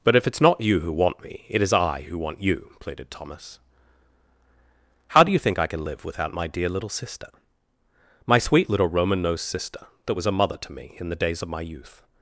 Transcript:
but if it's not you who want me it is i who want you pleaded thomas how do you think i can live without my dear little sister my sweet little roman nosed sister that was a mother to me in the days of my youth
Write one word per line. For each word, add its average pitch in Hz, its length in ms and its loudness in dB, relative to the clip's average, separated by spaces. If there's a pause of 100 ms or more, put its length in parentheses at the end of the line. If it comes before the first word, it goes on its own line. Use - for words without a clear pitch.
but 117 120 4
if 123 100 6
it's - 160 -2
not 165 200 6
you 107 180 4
who 82 120 -4
want 87 320 0
me - 260 -16
it 107 120 0
is 98 120 2
i 80 300 0
who 85 140 -10
want 78 240 -8
you 95 380 -2
pleaded 67 320 -12
thomas - 480 -16 (1500)
how 160 140 8
do 185 80 4
you 185 80 4
think 95 200 0
i 80 80 2
can 80 180 -6
live 76 200 -8
without 80 300 -6
my 85 140 -4
dear 87 220 -2
little 98 200 -4
sister - 380 -10 (960)
my 120 120 6
sweet 151 320 2
little 98 180 2
roman 90 340 2
nosed 85 220 0
sister - 440 -10 (180)
that - 80 -2
was 104 140 -2
a 104 60 2
mother 98 260 0
to - 140 -14
me 65 260 -16
in 87 100 -8
the 82 80 -4
days 85 260 -2
of 90 60 -8
my 82 140 -8
youth 80 400 -14 (200)